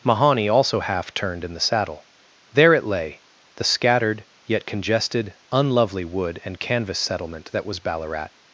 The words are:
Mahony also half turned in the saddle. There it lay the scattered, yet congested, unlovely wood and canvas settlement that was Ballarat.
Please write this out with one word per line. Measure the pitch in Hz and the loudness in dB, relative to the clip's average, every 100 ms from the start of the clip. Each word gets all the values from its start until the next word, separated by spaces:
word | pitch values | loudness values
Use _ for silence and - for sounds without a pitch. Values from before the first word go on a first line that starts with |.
Mahony | 127 110 147 127 104 | 2 4 4 4 4
also | 117 139 110 | 4 2 -2
half | 92 92 - | -2 -4 -4
turned | - 98 87 | -6 -6 -6
in | 87 | -8
the | 85 | -4
saddle. | - 113 92 76 _ _ _ _ _ | 0 0 -2 -6 _ _ _ _ _
There | 135 165 | 6 6
it | 151 | 6
lay | 107 95 80 73 _ _ _ | 2 -4 -4 -10 _ _ _
the | - | -4
scattered, | - - 123 123 110 107 - _ | -2 2 4 4 2 -2 -10 _
yet | - 110 | -4 -2
congested, | - 107 95 110 - 120 104 - _ | -2 -6 0 0 0 -4 -6 -12 _
unlovely | 131 143 123 110 95 | 0 2 2 2 -2
wood | 87 92 87 85 | -6 -4 -4 -6
and | 101 92 | -10 -10
canvas | - 120 101 92 | -4 -2 -2 -4
settlement | - 95 82 82 - | -4 -6 -6 -10 -6
that | 104 92 | -6 -6
was | 92 | -6
Ballarat. | 92 82 78 78 78 _ _ | -6 -6 -6 -8 -8 _ _